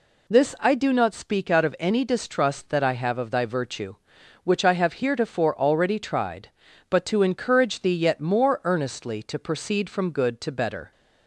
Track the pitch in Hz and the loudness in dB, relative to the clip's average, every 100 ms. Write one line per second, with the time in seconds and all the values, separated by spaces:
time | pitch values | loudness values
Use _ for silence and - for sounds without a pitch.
0 | _ _ _ 226 285 - 240 269 277 247 | _ _ _ 4 4 0 0 2 2 4
1 | 226 - - 202 185 165 156 - 170 233 | 2 0 -4 -4 2 2 2 -2 -2 0
2 | 254 240 - - 139 139 - 147 135 123 | 0 -2 -4 0 0 -2 -4 0 0 0
3 | 123 120 113 123 120 123 123 - 98 107 | -4 -4 -2 -2 -2 -4 -4 -8 -10 -10
4 | _ _ - - 175 180 185 180 175 - | _ _ -20 -8 -2 2 4 4 0 0
5 | 262 254 220 - 156 - 139 156 180 214 | -2 -2 -2 0 0 2 0 2 0 -2
6 | - 139 98 85 - _ _ - _ 180 | -4 -4 -4 -8 -18 _ _ -20 _ -2
7 | - 214 190 180 - 254 247 - 190 175 | 2 2 2 0 2 2 2 0 -2 0
8 | 165 - 156 208 269 262 175 180 135 - | 0 0 -2 2 2 0 0 0 -2 -6
9 | 120 110 - 151 - 156 - 208 185 - | -8 -8 -6 -8 -6 -6 -2 -2 -2 -4
10 | 185 143 123 117 - 135 113 95 73 _ | -4 0 -2 -2 -8 -4 -4 -6 -14 _
11 | _ _ | _ _